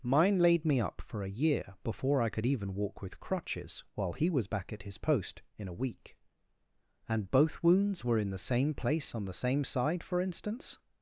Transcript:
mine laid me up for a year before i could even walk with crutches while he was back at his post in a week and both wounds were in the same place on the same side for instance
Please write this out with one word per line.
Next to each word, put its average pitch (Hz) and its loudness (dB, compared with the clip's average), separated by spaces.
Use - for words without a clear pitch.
mine 165 4
laid 170 6
me 143 4
up - 0
for - -6
a 98 -4
year 104 0
before 131 0
i 113 2
could 110 -2
even 104 0
walk 101 -4
with - -8
crutches - -4
while 92 -2
he 170 0
was 139 0
back - -4
at 107 -10
his 101 -6
post - -2
in 101 -6
a 87 -6
week 113 -6
and 113 -2
both 151 4
wounds 190 4
were 120 2
in 101 2
the 95 -2
same 135 0
place 143 0
on 104 -4
the 92 -4
same 135 0
side 147 -2
for 180 -2
instance 202 -4